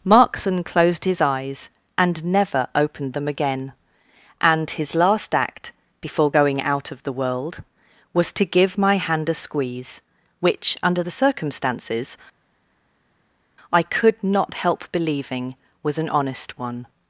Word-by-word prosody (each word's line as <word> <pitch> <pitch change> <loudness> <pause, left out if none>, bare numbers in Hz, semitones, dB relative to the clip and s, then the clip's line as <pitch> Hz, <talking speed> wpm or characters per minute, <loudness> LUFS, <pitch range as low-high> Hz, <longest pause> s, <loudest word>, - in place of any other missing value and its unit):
Markson 195 -4 +5
closed 170 +1 +3
his 185 -2 0
eyes, 135 0 -1 0.3
and 175 -3 +1
never 180 -9 +1
opened 145 -2 -1
them 145 +1 -4
again; 135 -2 -3 0.7
and 160 -1 +4
his 155 0 -4
last 190 +6 +3
act, - - -2 0.3
before 150 -3 0
going 145 -2 +3
out 140 0 -1
of 130 - -15
the 140 - -5
world, 130 +5 -5 0.5
was 175 -1 +2
to 200 - +3
give 185 +2 +2
my 200 0 +4
hand 160 -3 -1
a 165 - +1
squeeze, 125 -5 -1 0.4
which, - - +2
under 180 0 +2
the 175 - -7
circumstances, 140 - -1 1.6
I 175 0 +6
could 225 +6 +2
not 195 0 0
help 175 -1 -2
believing 140 -6 -3 0.3
was 150 0 -2
an 160 0 -2
honest 135 -4 -2
one. 120 0 -8
155 Hz, 135 wpm, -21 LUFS, 135-180 Hz, 1.6 s, I